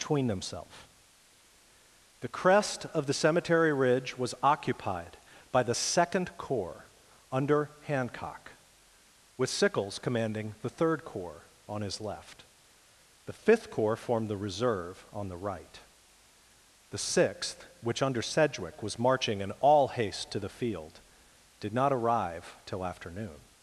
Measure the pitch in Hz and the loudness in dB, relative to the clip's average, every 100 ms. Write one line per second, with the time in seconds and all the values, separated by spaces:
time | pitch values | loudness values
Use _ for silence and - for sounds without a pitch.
0 | - 151 127 95 - 90 82 - - - | 2 2 2 -2 -4 -10 -12 -18 -20 -20
1 | _ _ _ _ _ _ - - - - | _ _ _ _ _ _ -20 -20 -20 -20
2 | _ _ 127 - 180 202 208 - 143 156 | _ _ -10 2 6 6 4 -8 -4 -4
3 | 139 135 156 170 - 165 160 139 131 123 | -2 2 4 4 4 4 6 4 4 4
4 | 135 - 120 - 135 151 - 120 110 90 | 0 -4 -6 2 4 4 0 -2 -4 -4
5 | 85 - - - - 127 117 117 - - | -8 -18 -20 -20 2 2 2 0 2 2
6 | 170 196 180 - - 131 85 - - - | 2 0 -2 -6 -4 -4 -4 -10 -18 -20
7 | - - _ 131 139 147 147 - - 139 | -20 -20 _ -2 2 2 2 -8 -4 -2
8 | 123 - 151 - - - _ _ _ _ | -2 -6 -12 -12 -20 -20 _ _ _ _
9 | _ _ _ - 127 - 202 135 101 - | _ _ _ -4 -2 2 0 0 -4 -4
10 | 143 120 113 107 107 104 123 - 165 156 | -2 0 0 -4 -8 -8 -8 0 0 0
11 | - 107 87 76 - - - 104 101 - | -4 -10 -10 -12 -20 -20 -10 -6 -6 -6
12 | 107 78 - - - _ _ _ _ _ | -8 -10 -14 -20 -20 _ _ _ _ _
13 | _ _ - - - 233 - - 107 113 | _ _ -16 -2 4 4 2 0 0 0
14 | - 117 107 104 104 92 123 98 85 95 | 0 0 0 -4 -4 0 0 0 -4 -14
15 | - 110 95 87 101 87 - - - _ | -14 -10 -8 -6 -8 -8 -14 -20 -20 _
16 | _ _ _ _ _ - _ _ _ 107 | _ _ _ _ _ -20 _ _ _ -8
17 | - - 131 95 - - - - 117 117 | 0 2 2 0 -8 -8 -18 -6 -4 0
18 | 135 120 - - 151 120 85 - 104 107 | 0 0 -2 2 2 0 -10 -8 -8 0
19 | 123 131 - 98 98 - 139 151 131 - | 2 2 0 -2 -4 2 6 6 4 0
20 | 101 - - 110 95 - 120 90 78 - | -2 -4 -8 -6 -8 -4 -4 -4 -10 -18
21 | - - - - _ _ 104 117 139 131 | -20 -20 -20 -20 _ _ -4 0 2 2
22 | 117 117 90 85 - - - 98 90 90 | 2 2 0 -6 -12 -18 -10 -6 -6 -6
23 | 87 87 107 73 - - | -10 -10 -10 -12 -20 -20